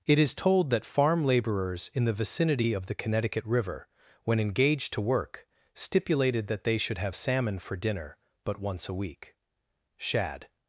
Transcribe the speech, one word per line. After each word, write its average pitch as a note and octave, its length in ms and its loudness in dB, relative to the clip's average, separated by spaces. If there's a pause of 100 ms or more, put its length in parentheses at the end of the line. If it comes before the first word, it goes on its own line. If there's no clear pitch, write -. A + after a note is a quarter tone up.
It D3 120 6
is D3+ 160 4
told F#3 380 2
that A2+ 140 0
farm D#3 400 2
laborers G#2 680 0
in B2 120 2
the A#2 80 2
vicinity A#2 600 0
of F#2+ 140 -4
the G#2+ 80 -4
Connecticut A2 500 -2
River G#2+ 420 -2 (360)
when A2+ 160 2
engaged C3 540 0
to - 80 -2
work A2 460 -4 (260)
stipulated C3 720 0
that G#2+ 160 -4
they A2+ 140 2
should G#2+ 200 -2
have F#2 180 -4
salmon B2 460 0
for - 160 -6
dinner F2+ 420 -4 (260)
but G2+ 160 -4
once G2 280 -4
a F#2+ 60 -6
week. F#2 420 -8 (600)
Shad D#2+ 520 -4 (180)